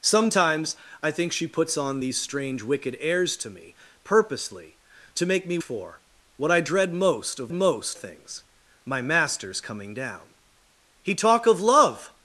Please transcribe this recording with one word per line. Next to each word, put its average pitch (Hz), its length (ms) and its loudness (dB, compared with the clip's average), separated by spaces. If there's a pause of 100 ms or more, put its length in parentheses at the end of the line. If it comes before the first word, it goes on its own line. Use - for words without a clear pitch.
Sometimes 185 720 2 (280)
I 156 80 0
think 170 200 -4
she - 160 -4
puts 160 300 -2
on 139 220 -4
these 131 200 -4
strange 135 440 -6
wicked 127 380 -4
airs 170 380 -2
to 113 120 -10
me, 85 240 -20 (280)
purposely 107 760 0 (360)
to 175 120 -2
make 185 200 0
me 175 120 -2
for, 98 440 -8 (360)
what 151 140 0
I 175 100 6
dread 175 320 0
most 175 460 0
of 127 140 -8
most 175 460 0
things, - 520 -16 (400)
my 131 160 -4
master's 135 600 -2
coming 104 340 -12
down. 117 400 -12 (680)
He 190 120 -4
talk 226 320 4
of 208 140 6
love! 220 520 4 (120)